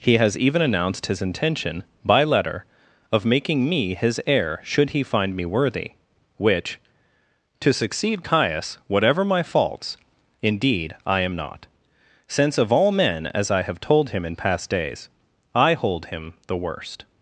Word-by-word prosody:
He 120 -2 +5
has 110 -3 +3
even 150 +6 +2
announced 95 - 0
his 100 - -3
intention, 95 - -2 0.2
by - - +6
letter, - - 0 0.5
of 110 -2 +2
making 130 +3 +2
me 95 - 0
his 115 +4 -1
heir 140 -2 +1
'should 145 -1 +2
he 145 -2 -1
find 100 -6 -1
me 90 -1 -4
worthy,' 125 +9 -1 0.5
which, - - 0 0.8
to - - +4
succeed 210 -3 -2
Caius, 120 - 0
whatever 100 - +3
my 185 -3 +2
faults, - - -1 0.4
indeed 105 -5 0
I 95 -1 +1
am 90 0 -2
not, 75 -6 -9 0.6
since 145 0 +1
of 115 - +2
all 195 +11 +5
men, 165 - +1
as 100 -1 -1
I 95 -2 +2
have 90 -2 -7
told 150 - +3
him 95 -4 -4
in 85 0 -7
past - - -2
days, - - -4 0.4
I - - +5
hold - - -3
him 80 +1 -10
the 90 - -4
worst. 90 - -8
110 Hz, 160 wpm, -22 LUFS, 90-145 Hz, 0.8 s, by